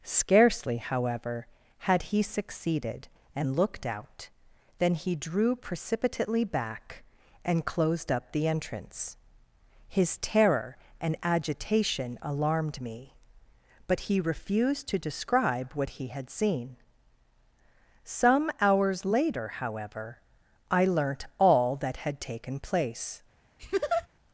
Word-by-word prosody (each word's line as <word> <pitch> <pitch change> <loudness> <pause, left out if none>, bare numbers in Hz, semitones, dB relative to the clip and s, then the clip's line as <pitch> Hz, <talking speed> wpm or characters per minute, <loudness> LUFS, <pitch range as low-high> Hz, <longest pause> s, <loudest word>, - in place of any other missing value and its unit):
Scarcely, 200 - +5
however, 120 -1 -3 0.3
had 185 -2 +3
he 210 0 +1
succeeded, 165 - -4 0.3
and 135 -1 -1
looked 190 -3 0
out, 110 -3 -8 0.5
than 175 0 +3
he 175 +2 -2
drew 200 - +1
precipitately 230 +2 -1
back, 130 - -6 0.4
and 170 -2 +1
closed 160 -2 0
up 125 -1 -2
the 155 +1 0
entrance. 160 -1 -4 0.7
His 185 -4 +1
terror 185 -12 +3 0.2
and 160 -1 -2
agitation 170 - 0
alarmed 150 0 -1
me; 120 +2 -11 0.7
but 185 +3 -1
he 195 - +4
refused 225 - 0
to 195 - 0
describe 150 - 0
what 140 -2 -4
he 135 - -5
had 135 0 -9
seen. 135 - -1 1.3
Some 275 +6 +4
hours 195 -2 +4
later, 230 - +1
however, 110 +1 -7 0.5
I 180 0 +6
learnt 150 -7 0
all 135 -10 +6
that 135 -2 -4
had 145 -3 -5
taken 125 +3 -7
place. 145 - -3
160 Hz, 110 wpm, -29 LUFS, 130-195 Hz, 1.3 s, I